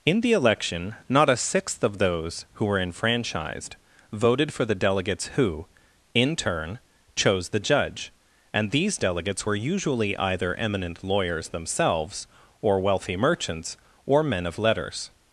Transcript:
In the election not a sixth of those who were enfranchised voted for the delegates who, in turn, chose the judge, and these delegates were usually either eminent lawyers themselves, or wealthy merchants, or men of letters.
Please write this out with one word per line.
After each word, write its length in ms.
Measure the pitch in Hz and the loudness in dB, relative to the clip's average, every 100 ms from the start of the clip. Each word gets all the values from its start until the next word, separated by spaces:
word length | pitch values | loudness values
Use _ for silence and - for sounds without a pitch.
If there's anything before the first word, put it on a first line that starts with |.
In 180 | - 214 | 4 2
the 120 | 240 | 4
election 600 | 220 120 101 - 87 92 - - | 4 4 4 -2 -4 -6 -10 2
not 220 | 131 151 | 4 6
a 80 | 120 | 4
sixth 460 | - 190 - - | 0 -2 -2 -2
of 160 | 113 101 | -2 2
those 460 | 95 85 82 - - | 0 2 -4 -8 -14
who 120 | - | -4
were 140 | 104 98 | 0 0
enfranchised 960 | 90 - 113 120 117 85 78 - - - _ - _ | -2 -2 0 0 -2 -6 -6 -10 -12 -18 _ -20 _
voted 400 | 107 117 131 151 | 2 2 4 0
for 140 | - | -2
the 80 | 117 | -2
delegates 540 | 98 101 98 92 92 - | 2 2 2 -2 -6 -4
who, 320 | - 113 78 - _ _ _ _ | 0 0 -2 -12 _ _ _ _
in 200 | 117 131 | 2 2
turn, 440 | 165 - 85 80 110 _ _ _ | 0 -4 -4 -6 -10 _ _ _
chose 340 | - - 95 87 | 0 2 2 -2
the 100 | 107 | -4
judge, 520 | 95 143 80 - - _ _ _ _ | 2 2 0 -6 -14 _ _ _ _
and 200 | 107 107 | -2 0
these 260 | 135 202 - | 0 0 0
delegates 500 | 101 87 90 95 | -2 0 -4 -4
were 120 | - 104 | -2 -2
usually 600 | 120 196 165 123 104 - | -2 -4 -2 -2 -2 -2
either 380 | 95 92 90 | -2 0 -2
eminent 480 | - 110 101 87 82 | -2 -2 -2 -4 -8
lawyers 460 | 95 101 90 82 82 | -2 0 0 -4 -6
themselves, 800 | 85 82 - 160 82 80 - - - - _ | -8 -6 0 0 0 -4 -10 -14 -20 -20 _
or 180 | 110 98 | 2 2
wealthy 380 | 98 95 - 90 | 2 0 0 0
merchants, 600 | 131 170 - 80 80 - _ _ | 0 0 -4 -6 -8 -14 _ _
or 180 | - 143 | 2 2
men 240 | 156 95 87 | 4 0 -2
of 100 | 85 | 2
letters. 540 | 110 98 52 - - _ _ | 2 2 -2 -8 -12 _ _